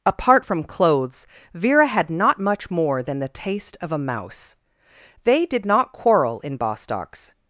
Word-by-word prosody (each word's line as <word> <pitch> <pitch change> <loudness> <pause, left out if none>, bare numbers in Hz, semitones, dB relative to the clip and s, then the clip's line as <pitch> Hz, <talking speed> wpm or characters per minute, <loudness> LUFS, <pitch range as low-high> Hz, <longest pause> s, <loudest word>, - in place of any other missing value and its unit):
Apart 255 0 +4
from 185 -6 -3
clothes, 145 -7 0 0.3
Vera 275 - +5
had 255 - 0
not 195 +6 +2
much 205 0 -2
more 150 -7 0
than 140 +1 -6
the 135 -1 -5
taste 200 +7 -5
of 175 -2 -8
a 155 - -2
mouse. 125 -9 -5 0.7
They 275 +8 +4
did 245 -10 -3
not 210 +5 +3
quarrel 200 - +2
in 140 -2 -8
Bostock's. 110 -4 -5
175 Hz, 160 wpm, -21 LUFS, 135-215 Hz, 0.7 s, Vera